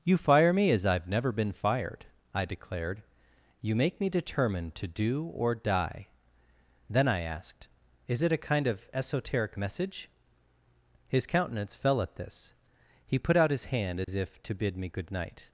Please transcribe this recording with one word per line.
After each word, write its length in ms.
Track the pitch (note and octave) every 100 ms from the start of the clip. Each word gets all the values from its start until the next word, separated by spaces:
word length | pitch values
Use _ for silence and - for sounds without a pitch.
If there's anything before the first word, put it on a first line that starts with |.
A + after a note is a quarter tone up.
"You 140 | - F#3
fire 340 | - C#3+ E3+
me 200 | F#3 G3+
as 140 | A2
I've 220 | F#2+ F2+ F2
never 240 | G#2 B2+
been 200 | G#2+ G#2
fired," 560 | - G#2 B2 F2 - - _ _
I 120 | F#2+
declared; 580 | F#2 G2 - F2+ E2 G#2+ - _ _ _ _ _
"you 140 | A2
make 260 | A2 C3+ -
me 80 | G3
determined 640 | F3 - - A#2+ F#2+ E2
to 120 | - F#2
do 400 | E2 A2 C3+ E3
or 260 | - A#2
die." 540 | A2+ G#2+ F#2+ E2 - - _ _ _ _ _ _ _ -
Then 180 | A2 C#3
I 120 | F#2+
asked: 480 | E2 D#2 - - - _ _ _ -
"Is 160 | A#2+
it 80 | E3
a 160 | D#3+ -
kind 220 | D3 C3+
of 180 | G2+ -
esoteric 640 | C3 - C#3 - B2+ G#2+ -
message?" 540 | G2+ - F#3+ - - _ _ _ _ _ _ _ _ _ _
His 200 | C3 -
countenance 500 | F3 D#3 A2+ G2+ -
fell 240 | C#3 C3+
at 160 | F2+ -
this, 380 | G2 - - _ _ _ _ _ -
he 120 | C3+
put 180 | - F3
out 140 | D#3
his 140 | C#3 -
hand 340 | B2+ F#2+ F2+
as 160 | F#2+ G2
if 260 | F#2+ -
to 100 | -
bid 240 | G2 G#2 F#2
me 120 | F#2
good 240 | - E2+
night. 300 | F#2+ E2+ - -